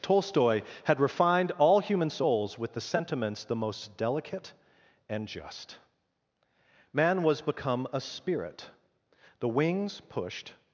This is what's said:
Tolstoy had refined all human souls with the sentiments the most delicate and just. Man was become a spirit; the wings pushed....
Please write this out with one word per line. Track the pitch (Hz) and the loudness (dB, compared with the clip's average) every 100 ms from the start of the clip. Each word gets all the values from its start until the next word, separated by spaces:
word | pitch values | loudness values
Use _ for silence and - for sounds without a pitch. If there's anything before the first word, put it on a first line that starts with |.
Tolstoy | - 196 185 151 120 107 - - | 4 2 2 2 4 2 -2 -6
had | - 143 | 0 2
refined | 139 - 175 180 180 | 2 4 4 4 2
all | 170 151 202 | 4 6 6
human | 190 196 156 | 4 0 0
souls | - 160 113 104 - | 2 2 2 -2 -4
with | 113 | -6
the | - | -6
sentiments | - 170 170 135 110 104 | -2 -2 -2 -2 -2 -4
the | - 117 | -6 -4
most | 110 101 - 101 | -4 -6 -14 -4
delicate | 113 147 - 190 - _ _ _ _ _ - | -2 -2 -6 -12 -12 _ _ _ _ _ -8
and | 107 107 | -8 -6
just. | 90 76 - - - _ _ _ _ _ _ _ _ _ _ _ | -10 -12 -16 -16 -20 _ _ _ _ _ _ _ _ _ _ _
Man | 135 165 190 | 2 2 4
was | 160 143 | 2 2
become | - - 143 123 127 | -2 -4 -2 -2 -2
a | 135 | -6
spirit; | - - - 160 87 - - _ _ _ _ _ - _ | -6 -8 -4 -4 -4 -12 -20 _ _ _ _ _ -20 _
the | 120 | -2
wings | 117 160 190 202 - | 2 0 0 -4 -8
pushed.... | - - 90 - - - _ | -8 -6 -6 -10 -14 -20 _